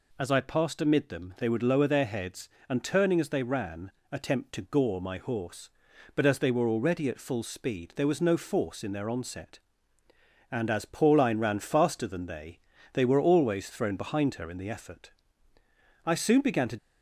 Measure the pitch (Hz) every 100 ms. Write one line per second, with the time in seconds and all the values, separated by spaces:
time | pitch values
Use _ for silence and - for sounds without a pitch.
0 | _ - 131 135 - 160 160 - 151 151
1 | - 82 90 - 120 117 123 135 143 147
2 | 131 110 92 - - _ - 123 - 190
3 | 196 175 143 143 120 135 92 82 98 _
4 | _ 139 - 131 - - 92 147 127 92
5 | 92 92 - 117 85 - - _ _ -
6 | - - 143 131 139 123 117 110 143 175
7 | 139 - - 123 110 - - 95 85 -
8 | 143 147 170 170 - 190 85 - 107 101
9 | 104 123 120 - - - _ _ _ _
10 | _ _ _ _ _ 120 113 107 - -
11 | 151 151 123 110 110 104 - 156 170 -
12 | 110 92 90 80 80 - _ _ - -
13 | 123 139 156 180 127 98 - - 110 95
14 | 101 151 139 - 82 90 95 113 - 85
15 | - _ _ _ _ _ _ _ _ _
16 | - 165 - 254 277 170 120 117 _ _